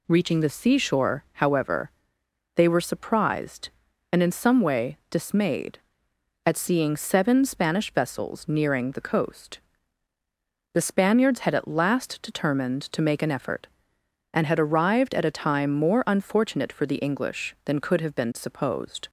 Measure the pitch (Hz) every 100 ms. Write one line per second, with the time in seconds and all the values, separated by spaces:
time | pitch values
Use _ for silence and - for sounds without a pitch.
0 | - 170 175 165 156 - 233 269 - 135
1 | 117 135 _ - 143 139 120 80 - _
2 | _ _ _ _ _ - 170 170 - -
3 | - 220 165 92 - - - _ _ _
4 | _ 175 175 - 240 254 170 127 127 156
5 | _ 170 - 202 196 107 - - _ _
6 | _ _ _ _ - 156 - 175 151 151
7 | - 190 190 254 269 - 165 180 - -
8 | 123 - 98 - - 151 147 135 123 -
9 | - 208 - - - - _ _ _ _
10 | _ _ _ _ _ _ _ 175 - -
11 | 190 240 262 247 180 147 - 156 175 254
12 | - - - - 160 139 127 131 - -
13 | 156 151 156 135 - - - _ _ _
14 | _ _ _ 160 156 165 151 160 175 233
15 | 269 - 160 - 156 143 143 143 156 233
16 | 226 196 - 214 220 147 - - 143 143
17 | 143 139 107 - - - - 143 - 175
18 | 160 143 117 - 120 - 139 73 57 -
19 | -